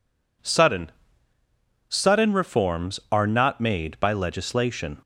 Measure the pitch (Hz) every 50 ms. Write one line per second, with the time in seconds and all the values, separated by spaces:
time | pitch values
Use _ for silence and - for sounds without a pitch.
0 | _ _ _ _ _ _ _ _ _ - - - 165 151 110 87 82 - _ _
1 | _ _ _ _ _ _ _ _ _ _ _ _ _ _ _ _ _ _ - -
2 | - 190 202 208 220 214 202 196 175 - - 120 98 90 85 82 87 95 98 -
3 | _ _ - 104 104 104 110 120 127 139 - - 113 113 104 85 80 78 - _
4 | - 101 107 101 90 85 - 95 - - - 123 120 123 113 - - 76 73 -
5 | _